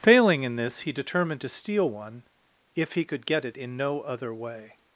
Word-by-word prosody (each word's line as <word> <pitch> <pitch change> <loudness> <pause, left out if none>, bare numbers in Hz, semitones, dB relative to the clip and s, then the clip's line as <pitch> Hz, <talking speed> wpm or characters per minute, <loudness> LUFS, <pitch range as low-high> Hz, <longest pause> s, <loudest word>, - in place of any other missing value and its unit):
Failing 220 - +9
in 125 -2 -2
this, 120 +1 -2
he 155 - -3
determined 155 +1 -1
to 135 - -5
steal 210 - +1
one 110 +2 -10 0.5
if 160 -2 -1
he 170 -2 0
could 145 -1 -7
get 155 -3 +2
it 120 - -7
in 125 -2 -9
no 140 +2 -1
other 125 -2 -6
way. 115 -1 -12
135 Hz, 205 wpm, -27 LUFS, 120-160 Hz, 0.5 s, Failing